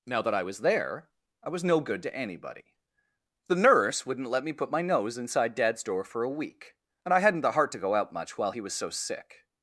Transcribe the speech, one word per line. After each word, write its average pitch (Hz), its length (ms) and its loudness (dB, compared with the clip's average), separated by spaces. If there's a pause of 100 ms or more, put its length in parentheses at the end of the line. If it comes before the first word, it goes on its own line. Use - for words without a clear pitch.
Now 120 160 0
that 110 100 2
I 98 100 0
was 98 160 -6
there, 131 500 0 (340)
I - 60 -8
was 170 140 -6
no 170 160 4
good 113 240 -4
to - 120 -8
anybody. 85 600 -10 (720)
The 180 80 2
nurse 180 500 4
wouldn't 127 260 -4
let 131 120 2
me 151 100 -6
put 147 180 -4
my 160 100 0
nose 120 360 0
inside 120 380 -2
dad's 113 280 0
door 95 200 -2
for 117 200 -6
a 123 60 -2
week, - 460 -10 (300)
and 180 80 2
I 185 60 6
hadn't 185 220 4
the 127 100 4
heart 143 220 4
to 113 60 -10
go 95 140 0
out 104 180 2
much 82 260 -8
while 101 140 0
he 113 120 -4
was 98 120 -8
so 87 180 -4
sick. - 580 -10 (140)